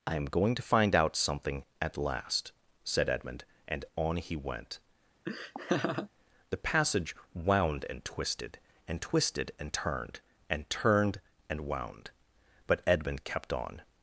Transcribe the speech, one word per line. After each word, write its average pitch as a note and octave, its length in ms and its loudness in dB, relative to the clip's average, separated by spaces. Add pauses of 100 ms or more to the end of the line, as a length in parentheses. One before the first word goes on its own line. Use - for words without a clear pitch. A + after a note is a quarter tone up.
"I E2 80 0
am D2 100 0
going F#2+ 300 2
to - 80 -6
find G#2+ 320 4
out D#2+ 200 4
something C#2+ 480 -2 (160)
at D#2+ 160 -2
last," - 580 -4 (300)
said - 240 0
Edmund, B1+ 380 -4 (220)
and C#2 180 -4 (100)
on E2 220 0
he E2 180 -4
went. C2+ 440 -8 (1700)
The - 60 -2
passage G#2+ 580 0 (200)
wound E2+ 560 2
and B1+ 160 -10
twisted, - 540 -6 (280)
and E2 140 -4
twisted - 580 0
and D#2 140 -6
turned, - 480 -4 (280)
and D#2 200 -2
turned G#2 500 4 (300)
and D#2 180 -4
wound, A#1 440 -6 (560)
but - 200 2
Edmund D#2 380 2
kept - 260 -4
on. A1+ 300 -4 (200)